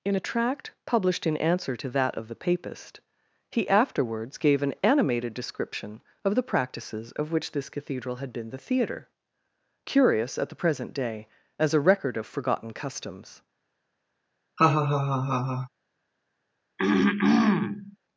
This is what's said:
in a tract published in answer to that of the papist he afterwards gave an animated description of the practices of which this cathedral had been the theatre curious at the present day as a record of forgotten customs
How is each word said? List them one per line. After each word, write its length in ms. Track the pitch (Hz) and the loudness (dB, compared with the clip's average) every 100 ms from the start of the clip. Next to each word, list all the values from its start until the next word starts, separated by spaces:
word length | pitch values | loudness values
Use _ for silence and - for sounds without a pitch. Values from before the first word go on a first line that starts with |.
in 120 | 202 | 0
a 60 | 196 | -2
tract 520 | - 233 233 277 - _ - | 0 -2 -2 -4 -10 _ 0
published 400 | 226 185 180 165 | 2 2 0 -2
in 100 | 156 | 0
answer 380 | 165 180 - 123 | 2 0 -2 -6
to 140 | 131 | -2
that 260 | 131 131 - | 0 0 -2
of 140 | 110 | -10
the 60 | 117 | -6
papist 640 | - 180 - - - - _ _ _ _ _ | -2 -2 -4 -12 -18 -20 _ _ _ _ _
he 160 | 233 - | -4 2
afterwards 680 | 196 196 - 120 110 120 - | 2 2 0 -2 -4 -8 0
gave 240 | 151 139 | 2 4
an 120 | 139 - | 0 2
animated 520 | 214 285 160 120 120 | 2 4 2 0 -2
description 680 | 113 123 - - - 107 110 _ _ | -6 -10 -6 -6 -6 -12 -14 _ _
of 120 | 196 208 | 0 0
the 60 | |
practices 720 | 247 160 127 - - 110 117 | 2 0 0 -6 -8 -8 -6
of 180 | - 151 | -6 -2
which 200 | 165 - | -2 -2
this 160 | 147 - | -6 -6
cathedral 480 | 143 - 127 127 123 | -10 -6 -6 -6 -6
had 160 | 135 | -6
been 180 | 117 113 | -8 -8
the 80 | 131 | -12
theatre 500 | - 254 190 87 - _ _ _ _ _ _ _ | -2 -2 0 -4 -12 _ _ _ _ _ _ _
curious 540 | - 269 233 110 120 - | 0 4 6 4 0 -4
at 120 | 143 | -6
the 60 | - | 0
present 380 | 175 143 120 | 0 0 -4
day 340 | - 120 110 - _ _ - | -4 -4 -6 -12 _ _ 0
as 160 | 151 | 2
a 60 | 151 | 6
record 360 | 147 196 135 110 | 6 4 0 -4
of 100 | |
forgotten 500 | - - 127 117 113 | -6 -4 -2 -2 -4
customs 680 | - 139 - 104 92 107 - _ _ _ _ _ _ _ _ _ _ _ - 156 151 143 143 139 135 135 127 131 131 127 _ _ _ _ _ _ _ _ _ _ - 190 190 208 208 208 226 214 175 - - - - _ | -8 -8 -8 -12 -12 -16 -20 _ _ _ _ _ _ _ _ _ _ _ 2 4 4 2 0 0 -2 -2 -2 -2 -4 -8 _ _ _ _ _ _ _ _ _ _ -2 2 4 4 4 4 6 4 2 0 -6 -12 -20 _